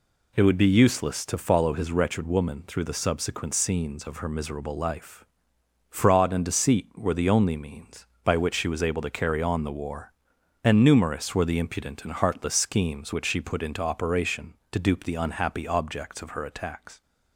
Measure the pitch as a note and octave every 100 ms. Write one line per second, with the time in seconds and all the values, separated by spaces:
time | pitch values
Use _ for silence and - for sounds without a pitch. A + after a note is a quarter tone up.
0 | _ _ _ - G2 F#2 G2+ G2+ B2 -
1 | D2 - - - - F2 E2 D2+ E2 E2+
2 | E2 - E2 F2+ E2+ D2 D#2+ - E2 -
3 | F#2+ D#2+ - - D#2 - - F2+ D#2 D2
4 | D#2 - E2 D#2 D2+ D2 D2 D2 E2 D#2
5 | - - _ _ _ _ _ _ _ -
6 | G#2 F#2 F#2 F#2 F2 - - A2 - -
7 | F#2 E2+ F2+ G#2+ F#2+ D#2 D2 D2+ - -
8 | _ _ - E2+ E2+ - F2 D#2+ E2+ D#2+
9 | D2 - E2+ D#2 E2+ E2+ D2 C#2+ C#2+ D2
10 | - _ _ _ _ _ A#2 G#2+ C3+ C#3
11 | E2 C#2+ - F#2 E2+ E2+ E2 - D2+ C#2+
12 | D#2+ D#2 F2+ - D2+ - - A2 F2 C#2+
13 | C#2+ E2+ - F2+ D2+ E2+ D#2+ D2 E2 D#2
14 | E2+ F2+ E2 - E2+ _ _ F2+ F#2 F2+
15 | - E2 E2 - E2 E2+ D#2+ E2+ D#2+ D2
16 | D2 - D#2 D2+ C#2+ - E2+ D#2 - -
17 | _ _ _